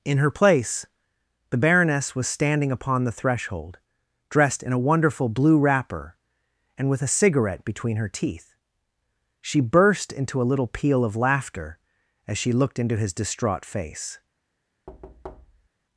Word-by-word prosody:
In 140 -1 -1
her 145 +1 +3
place, 165 - +3 0.6
the - - -1
Baroness 155 -2 +3
was 125 -2 -3
standing 145 -2 0
upon 130 0 -2
the 120 - -2
threshold, 100 - -5 0.5
dressed 145 -2 +3
in 125 - -4
a 125 - +1
wonderful 150 -1 +1
blue 150 +8 +4
wrapper, 120 - -1 0.6
and 135 +2 -2
with 135 0 -1
a 140 - -2
cigarette 125 - +2
between 110 0 -5
her 110 -1 -4
teeth. - - -8 0.9
She 150 - 0
burst 175 - +4
into 135 -1 -5
a 120 - +1
little 130 -1 0
peal 135 0 0
of 110 -2 -4
laughter 120 - -2 0.5
as 105 -1 -4
she 125 - -1
looked 130 +2 0
into 120 -1 -1
his 105 -3 -3
distraught - - -4
face. - - -9
130 Hz, 145 wpm, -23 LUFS, 115-145 Hz, 0.9 s, blue